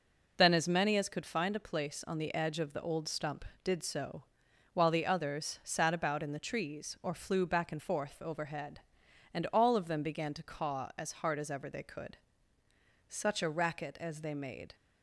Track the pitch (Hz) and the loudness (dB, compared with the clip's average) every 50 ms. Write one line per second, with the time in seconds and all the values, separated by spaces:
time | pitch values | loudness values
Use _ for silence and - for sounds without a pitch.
0 | _ _ _ _ _ _ _ - 185 175 175 165 147 175 175 180 196 208 214 202 | _ _ _ _ _ _ _ 6 8 8 8 6 4 4 4 4 4 4 4 2
1 | 196 - - 180 - - - 165 170 - 208 220 - - - 160 147 147 - - | 2 0 -4 -6 -6 -2 0 0 0 0 -2 -4 -6 -2 -2 -2 -2 -2 -6 -10
2 | - - 170 156 156 147 - 165 160 160 151 165 160 143 - - - 170 160 160 | -6 -4 -2 -2 -2 -2 -2 0 -2 0 0 -2 -4 -2 -4 -6 -2 -2 -2 -2
3 | 156 - - - - 151 135 - - - - _ _ 185 185 160 - - - 151 | -2 -2 -4 -2 -2 -4 -4 -6 -10 -14 -14 _ _ 0 0 0 -2 -4 -4 -4
4 | 135 - - 147 - _ _ _ _ _ _ _ _ _ _ 180 170 165 160 165 | -4 -4 -8 -12 -14 _ _ _ _ _ _ _ _ _ _ 6 6 6 6 4
5 | - - 185 175 160 143 143 151 156 - - - - - - - 165 160 170 165 | 4 2 2 2 2 -2 -2 -4 -4 -6 -8 -8 -6 -4 2 4 4 4 4 2
6 | 170 151 147 151 160 147 147 147 - - - 233 185 143 151 147 143 - - _ | 0 0 0 0 -2 -4 -4 -6 -4 -2 -2 -2 -2 -2 -6 -8 -10 -10 -12 _
7 | - 185 165 - - - 196 190 180 165 180 170 170 - 165 151 - - 185 151 | -4 -4 -4 -4 -2 2 2 2 4 4 2 0 0 0 -6 -8 -2 0 0 0
8 | 143 143 - - - 165 156 - 151 139 151 147 147 147 151 - - _ _ _ | 0 -4 -10 -10 -8 -6 -6 -6 -6 -6 -6 -8 -8 -8 -12 -16 -20 _ _ _
9 | _ _ - - - - - 170 170 - - 220 233 247 240 214 175 160 160 151 | _ _ -20 -20 -20 -6 -4 -2 -2 4 6 6 8 8 6 4 2 2 0 0
10 | 147 160 151 - 156 147 147 160 - - - - 165 147 139 135 123 - - - | 0 -2 -2 -2 -2 -2 -4 -6 -8 -12 -6 -4 -2 -2 -2 -2 -4 -6 -6 -8
11 | 131 - - - - 165 151 143 151 147 143 139 151 139 135 139 - - - - | -8 -8 -8 -2 0 0 0 0 -2 -4 -4 -6 -6 -8 -8 -8 -10 -8 -10 -10
12 | - - - - _ _ _ _ _ _ _ _ _ _ _ _ _ _ _ _ | -10 -10 -12 -16 _ _ _ _ _ _ _ _ _ _ _ _ _ _ _ _
13 | _ _ - - - 208 208 - 185 160 151 165 170 170 160 - 160 139 - - | _ _ -10 0 0 0 2 2 -2 0 2 2 2 2 0 -2 -8 -8 -8 -6
14 | 165 170 151 151 156 156 147 143 139 131 107 - - - - _ _ _ _ _ | -8 -6 -6 -6 -6 -4 -4 -4 -6 -6 -8 -10 -12 -14 -16 _ _ _ _ _